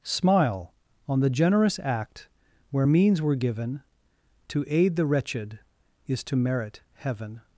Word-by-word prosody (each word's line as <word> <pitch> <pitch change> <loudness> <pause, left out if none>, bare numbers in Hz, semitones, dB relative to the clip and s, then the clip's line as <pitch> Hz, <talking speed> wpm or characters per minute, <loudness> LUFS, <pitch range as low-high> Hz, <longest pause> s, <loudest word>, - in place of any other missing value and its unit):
Smile 140 - +2 0.3
on 135 -1 0
the 135 0 +3
generous 185 +10 +3
act! 120 -6 -5 0.4
where 135 -1 +2
means 175 +5 +5
were 150 -2 +1
given, 125 +1 -4 0.7
To 145 - -2
aid 170 +4 +3
the 170 -1 +1
wretched 120 -7 -3 0.5
is 130 -3 -3
to 140 - -4
merit 125 -4 -2
heaven. 115 -4 -8
135 Hz, 135 wpm, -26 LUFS, 120-160 Hz, 0.7 s, means